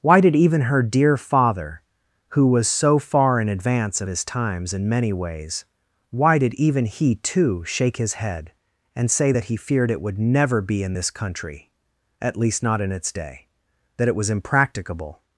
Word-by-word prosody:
Why 175 +5 +8
did 185 -4 +6
even 165 0 +4
her 135 +1 +2
dear 135 +5 +3
father 115 - 0 0.5
who 140 -2 +3
was 120 -3 +3
so 150 +4 +4
far 135 -3 +2
in 110 -2 -1
advance 105 +1 -2
of 95 - -6
his 90 -2 -3
times 95 -7 -5
in 100 +1 -4
many 115 -1 0
ways, 85 -3 -7 0.5
why 155 +6 +4
did 125 -4 +1
even 140 -3 +1
he 115 +2 -1
too 120 - 0
shake 125 +8 -1
his 115 -4 -2
head 85 -7 -8 0.4
and 120 -1 -1
say 140 +2 +3
that 120 -3 0
he 115 -2 -4
feared 125 +1 0
it 115 - -3
would 105 0 -6
never 125 0 +2
be 100 0 -3
in 95 -1 -5
this 90 -1 -2
country, 85 -8 -10 0.5
at - - -4
least 115 -1 -1
not 110 -2 0
in 95 -1 -3
its 95 -4 -5
day, - - -12 0.5
that 120 - 0
it 120 - 0
was 105 0 -2
impracticable? 100 - -2
115 Hz, 185 wpm, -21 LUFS, 95-135 Hz, 0.5 s, Why